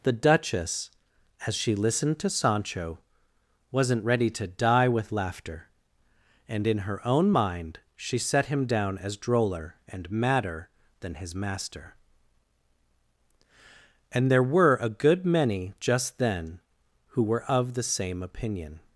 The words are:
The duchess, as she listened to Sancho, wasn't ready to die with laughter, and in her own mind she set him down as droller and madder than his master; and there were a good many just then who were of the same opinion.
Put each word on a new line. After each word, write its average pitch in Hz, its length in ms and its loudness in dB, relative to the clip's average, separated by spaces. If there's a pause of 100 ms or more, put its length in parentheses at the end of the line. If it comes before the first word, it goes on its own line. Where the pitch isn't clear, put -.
The 131 80 2
duchess, 120 760 0 (560)
as 110 80 -4
she - 220 0
listened 113 440 0
to 202 100 -2
Sancho, 98 720 -2 (720)
wasn't 127 340 0
ready 120 280 2
to 107 160 -6
die 120 400 4
with 117 240 0
laughter, 90 580 -6 (800)
and 104 180 -4
in 107 140 2
her 98 260 -6
own 156 260 4
mind 90 500 0 (160)
she - 240 -4
set 139 260 2
him 139 220 -2
down 101 320 0
as 101 180 -6
droller 98 560 0 (160)
and 87 220 -10
madder 110 580 -2 (320)
than 87 140 -8
his 85 200 -12
master; 95 600 -8 (2250)
and 131 200 2
there 127 120 6
were 143 380 6
a 113 80 -2
good 165 360 2
many 113 540 2
just - 400 -2
then 90 420 -2 (480)
who 120 140 0
were 113 220 0
of 127 280 0
the 123 100 -4
same 92 380 -4
opinion. 90 600 -8 (140)